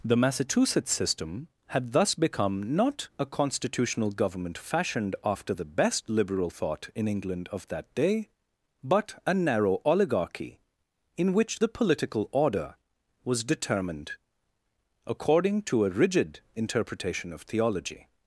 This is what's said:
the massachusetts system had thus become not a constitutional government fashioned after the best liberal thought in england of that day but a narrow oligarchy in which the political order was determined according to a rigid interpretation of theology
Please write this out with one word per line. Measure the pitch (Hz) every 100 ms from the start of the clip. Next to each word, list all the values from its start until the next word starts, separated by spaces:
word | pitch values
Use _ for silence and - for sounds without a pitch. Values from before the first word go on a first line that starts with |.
the | 117 120
massachusetts | 127 - 131 - 262 151 -
system | - 92 - 80 95 160 _ _
had | 135 123
thus | 135 202
become | - 156 - 101 98 104
not | 160 262 - - -
a |
constitutional | 139 - 143 - 131 - 120 - 107
government | 98 101 90 87 85
fashioned | - 160 180 120 101 -
after | 107 98 -
the | 90 78
best | 78 208 - -
liberal | 110 95 95 87
thought | - 82 78 - -
in | 107
england | 101 95 90 90
of | 98 -
that | 82 - -
day | 165 220 208 _ _ _ _ _
but | 131 190 - - -
a |
narrow | 190 165 113 101 92
oligarchy | 147 180 180 107 85 - 62 - _ _ _ _ _ -
in | 185
which | 185 220 -
the | 226
political | - 214 143 127 113 101
order | 131 151 98 73 - _ _ _ _
was | 127 120
determined | 117 156 - 104 92 78 78 - _ _ _ _ _ _ _ _ -
according | 113 - 160 190 208
to | - 120
a | 101
rigid | 92 190 180 85 - _
interpretation | - 110 117 101 104 95 85 87
of | 80
theology | - 110 113 92 - 71 _ _